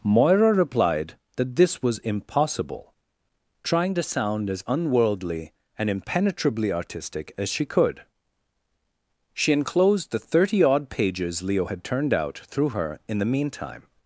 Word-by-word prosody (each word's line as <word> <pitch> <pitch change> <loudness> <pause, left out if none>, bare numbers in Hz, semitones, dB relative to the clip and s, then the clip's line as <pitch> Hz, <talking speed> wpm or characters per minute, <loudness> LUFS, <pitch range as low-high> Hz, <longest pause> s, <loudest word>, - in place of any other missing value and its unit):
Moira 180 - +6
replied 115 - +1 0.2
that 125 0 -3
this 180 +3 +4
was 120 -4 0
impossible, 130 +8 -3 0.7
trying 175 +3 +1
to 175 -2 -1
sound 105 -6 -2
as 95 -1 -5
unworldly 105 - 0 0.2
and 110 -1 -1
impenetrably 115 - 0
artistic 85 -1 -7
as - - -2
she - - -1
could. - - +1 1.3
She - - +2
enclosed 180 +6 +2
the 115 - -1
thirty 185 - +3
odd 140 0 +3
pages 90 -2 -2
Leo 95 -1 -1
had 90 -1 -7
turned 135 +3 -1
out 75 -3 -2
through 145 +2 -2
her 80 - -5
in 105 -2 -2
the 100 - 0
meantime. 135 +4 -3
120 Hz, 135 wpm, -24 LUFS, 100-155 Hz, 1.3 s, Moira